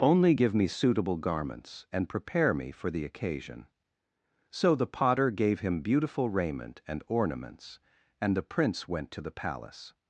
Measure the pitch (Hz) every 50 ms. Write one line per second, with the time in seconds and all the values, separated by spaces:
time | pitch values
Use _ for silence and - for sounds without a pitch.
0 | - 139 170 185 175 180 156 123 123 113 98 107 98 85 - - - 127 117 110
1 | 92 95 90 80 76 92 82 78 76 67 57 60 - - - - - _ - 95
2 | 92 - - 107 _ - - 170 160 131 87 69 64 67 - - - 90 80 82
3 | 73 73 - - - 92 78 69 - - 60 60 58 _ _ _ _ _ _ _
4 | _ _ _ _ _ _ _ _ _ _ - - - 180 156 123 127 - - -
5 | 143 127 127 131 139 131 107 92 110 104 104 - 107 95 87 82 71 104 127 147
6 | 151 143 - - 127 117 95 95 87 80 71 64 60 58 - - _ - 78 76
7 | - - 113 117 110 82 67 62 62 60 50 - - - - _ _ _ _ _
8 | _ _ _ _ 107 104 98 95 - _ - - 156 117 85 - - - 87 80
9 | 71 - - - 78 80 - - - 87 71 60 57 52 - - - - _ _
10 | _